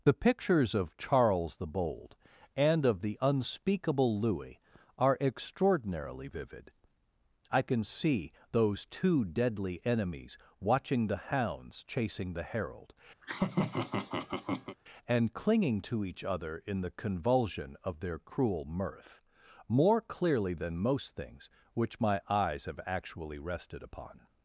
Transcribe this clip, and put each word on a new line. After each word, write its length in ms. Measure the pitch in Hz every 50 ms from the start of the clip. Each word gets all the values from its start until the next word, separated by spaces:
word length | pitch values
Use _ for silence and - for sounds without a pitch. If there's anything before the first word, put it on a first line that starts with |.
| _
The 100 | 147 135
pictures 600 | _ - 233 247 - - - 185 156 131 104 -
of 240 | 107 90 80 _
Charles 600 | _ - - 139 131 123 110 98 87 85 82 -
the 100 | _ 92
Bold 480 | 78 76 95 87 78 64 57 - - - _ _ - - - - _ _
and 300 | 135 139 151 165 165 143
of 160 | 127 107 85
the 180 | 98 104 104 -
unspeakable 1000 | 131 139 143 135 120 - - - _ 190 202 185 - 165 147 131 131 120 107 101
Louis 400 | 110 117 95 71 65 64 60 _ _ _ _ - - _ _
are 180 | - 123 135 131 -
extraordinarily 1040 | 143 135 - - - - _ - 185 196 190 151 110 101 87 78 71 67 65 65 69
vivid. 460 | - - 78 69 67 - 62 - - _ _ _ _ _ _ _ _ _ _ _ _ _ _ _ -
I 120 | - 131 127
can 200 | - 131 117 104
see 480 | - - - - 160 139 101 76 - _ - - _ -
those 320 | 117 113 104 101 95 -
two 400 | _ - - - 185 175 139 113
deadly 560 | 87 78 - 120 127 107 104 95 92 92 82 _
enemies 540 | 120 120 113 101 90 82 69 64 64 - - - - _ _
watching 480 | 92 98 123 135 - - 139 120 113 101
the 80 | 101
hounds 680 | 92 - - 143 135 120 98 73 64 64 60 - - -
chasing 500 | - - - 113 104 - - 98 92 85
the 120 | 85 82
herald, 480 | - - 113 95 69 - - - - - _ - - - _ - - - - 190 - - - 160 - - 120 113 - - 101 - - - 82 - - - - - - 92 - - - 95 _ _ - - - _
and 260 | - 123 120 117 110
clinging 480 | _ - - 208 226 226 196 139 110 98
to 200 | - - 123 110
each 220 | 101 90 90 - -
other 340 | 104 92 85 85 80 80 82 _
in 140 | - 101 95
the 100 | 90 87
convulsion 840 | _ - - 107 95 90 78 120 127 127 120 95 - - 73 69 69 - -
of 160 | 98 87 78
their 180 | - 90 82 76
cruel 460 | _ - - - 135 113 92 80 -
mirth, 560 | 73 82 90 98 85 - - - - - - _ _ _ _ - - - - - -
more 320 | 110 127 156 196 226 226
clearly 520 | - - - - 180 170 147 117 98 92
than 240 | 90 76 87 85 85
most 380 | 85 98 123 143 135 - - _
things 340 | - 69 60 58 65 - - _ _ _ _
which 280 | _ 117 117 110 - -
my 200 | 113 104 101 98 _ -
eyes 360 | 101 104 98 82 76 71 -
have 160 | 87 76 - -
actually 540 | 92 92 90 - - - 90 82 76 76 73
rested 420 | 71 85 90 80 - _ - 71
upon. 460 | - - - - - - - 64 60 _ _ _